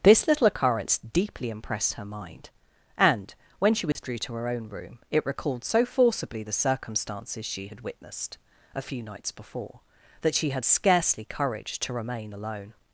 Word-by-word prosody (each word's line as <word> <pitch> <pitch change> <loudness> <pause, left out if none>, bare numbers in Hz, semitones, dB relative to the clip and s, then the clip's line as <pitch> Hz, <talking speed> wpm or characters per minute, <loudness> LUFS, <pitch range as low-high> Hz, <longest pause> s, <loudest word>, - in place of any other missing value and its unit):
This 210 +3 +10
little 300 -7 +6
occurrence 125 - +2
deeply 125 - -2
impressed 110 -1 -1
her - - -10
mind, 105 -5 -12 0.5
and, 100 -1 +4 0.2
when 210 +3 +5
she 205 - -1
withdrew 135 -5 -3
to 120 - -5
her 115 +1 -4
own 120 -2 -4
room, 105 +3 -12
it 155 0 +3
recalled 135 -2 -3
so 230 - +3
forcibly 235 - +2
the 105 0 -10
circumstances 110 -2 -1
she 95 -2 -5
had 105 +1 -14
witnessed, - - -8 0.4
a 135 - -3
few 130 -3 -7
nights 105 -2 -7
before, - - -11 0.4
that 160 -1 +2
she 150 -4 +2
had 130 -3 -2
scarcely 175 - +5
courage 125 -1 -4
to 125 - -2
remain 115 -3 -6
alone. 105 +1 -9
120 Hz, 165 wpm, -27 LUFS, 110-150 Hz, 0.5 s, This